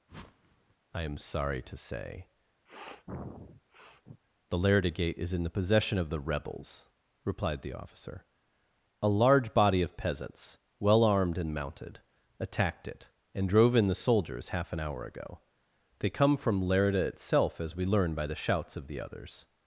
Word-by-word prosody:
"I 85 - -5
am 75 -2 -6
sorry 70 -3 -4
to - - -14
say, - - -9 2.2
the 90 - -1
Lerida 100 0 +4
gate 85 0 -3
is 90 +1 -4
in 85 -2 -2
the 85 - -3
possession 105 +3 +2
of 80 -4 -3
the 80 - -3
rebels," 70 -4 -7 0.3
replied - - -3
the - - -9
officer. - - -14 0.7
"A 105 - +1
large 120 +3 +5
body 95 -4 +5
of 80 - -7
peasants, - - -6 0.2
well 105 +3 +6
armed 95 -5 +3
and 80 -3 -3
mounted, 70 -2 -8 0.4
attacked - - -2
it - - -13 0.2
and 95 0 -2
drove 115 +5 +6
in 110 -4 +6
the 95 -1 +1
soldiers 105 -2 0
half 85 0 -5
an 80 - -3
hour 70 -5 -6
ago. - - -13 0.6
They - - 0
come 145 +1 +4
from 110 -8 0
Lerida 95 +1 +3
itself, - - 0
as 80 +1 -6
we 90 0 -2
learn 95 -5 +1
by 75 -1 -3
the 75 +1 -5
shouts - - -2
of 65 - -10
the 75 - -8
others." - - -12
90 Hz, 160 wpm, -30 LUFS, 80-105 Hz, 2.2 s, well